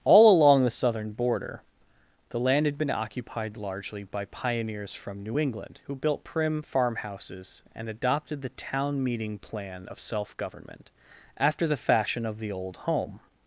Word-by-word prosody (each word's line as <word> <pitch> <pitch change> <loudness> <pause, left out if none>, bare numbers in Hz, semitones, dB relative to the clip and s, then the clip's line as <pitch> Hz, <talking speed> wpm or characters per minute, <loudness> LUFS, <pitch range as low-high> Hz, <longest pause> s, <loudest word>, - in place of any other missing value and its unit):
All 220 +1 +11
along 145 -7 +8
the 125 - +3
southern 110 -3 +1
border 120 +3 -2 0.7
the 120 - -2
land 130 +5 +4
had 145 -1 0
been 150 -2 0
occupied 110 0 -5
largely 100 0 -6
by 100 +1 -5
pioneers 110 -2 -4
from 100 0 -9
New 110 +6 -4
England, 140 -7 -2
who 140 - -5
built 150 +2 0
prim 155 -1 -1
farmhouses 105 -9 -3
and 110 0 -8
adopted 135 +6 -1
the 130 - -6
town 140 0 -2
meeting 110 -4 -2
plan 95 -4 -9
of - - -12
self 105 -2 -3
government - - -10 0.5
after 150 +4 +3
the 150 -3 +1
fashion 115 0 +2
of 110 -1 -4
the 110 -2 -5
old 95 -1 -6
home. - - -2
115 Hz, 160 wpm, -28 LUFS, 105-140 Hz, 0.7 s, All